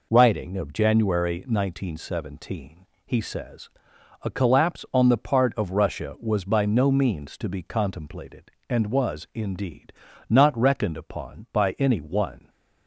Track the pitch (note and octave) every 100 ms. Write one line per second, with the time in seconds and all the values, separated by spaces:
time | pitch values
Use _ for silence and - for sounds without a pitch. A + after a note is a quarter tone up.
0 | _ A2+ B2 D#2+ C#2 F#2+ D2 - G#2+ A2
1 | G#2 F2 F2 E2+ C3 G#2+ G2 - F#2 D#2
2 | - F2 D2 D2 - F#2+ C#2+ - - _
3 | _ A#2+ - E2+ C2 C#2 - _ _ _
4 | _ - A#2 - B2 C3 E3+ - - B2+
5 | B2 A#2 - C3+ B2+ - G2 F#2+ G2+ -
6 | D2+ - A2+ G#2+ F2+ G#2+ G#2 A2+ C#3 C3+
7 | C3+ E2 D2 - G#2 F#2 - A2+ G2+ F2+
8 | D2+ E2 C#2+ - _ _ _ A#2+ G#2+ B2+
9 | A#2 D#2 - A#2 G#2 F#2 F#2+ - - -
10 | - - - A2+ D3 A2+ B2+ C#3+ G2 D2+
11 | - - C2 E2 A2 G#2+ G2 - C3+ G2+
12 | D#2 F#2+ E2+ B1 _ _ _ _